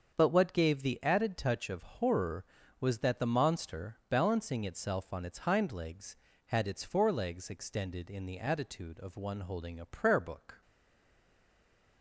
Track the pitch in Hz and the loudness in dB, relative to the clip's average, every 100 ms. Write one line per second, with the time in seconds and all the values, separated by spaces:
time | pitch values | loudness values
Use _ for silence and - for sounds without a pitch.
0 | _ - 160 175 180 - 160 139 135 120 | _ 4 6 6 4 4 4 4 0 0
1 | 139 190 220 180 131 117 - 90 - - | 2 2 2 0 0 0 -2 -6 -8 -2
2 | 247 185 87 85 - - - _ 131 113 | 2 2 2 -2 -8 -20 -20 _ -2 2
3 | 131 120 120 120 151 165 - 80 95 - | 0 2 2 4 4 2 -4 -8 -8 -12
4 | _ 123 175 226 - 120 101 - - 95 | _ 2 4 2 0 -4 -4 -4 -4 -4
5 | - 92 87 - - 202 190 90 82 90 | -4 -6 -6 -6 0 0 0 -4 -8 -10
6 | - - _ _ _ 117 101 98 - 180 | -16 -18 _ _ _ -2 0 -6 -2 2
7 | 214 147 90 87 - 101 - 110 95 90 | 2 2 -2 -6 -10 -12 -6 -4 -4 -6
8 | 85 98 92 92 123 156 135 - 82 80 | -8 -8 -8 -6 -4 -4 -6 -10 -12 -10
9 | 98 101 101 101 92 90 85 85 85 - | -12 -8 -6 -6 -6 -6 -6 -10 -12 -2
10 | 220 180 82 - - - _ _ _ _ | 2 2 0 -12 -16 -20 _ _ _ _
11 | _ _ _ _ _ _ _ _ _ _ | _ _ _ _ _ _ _ _ _ _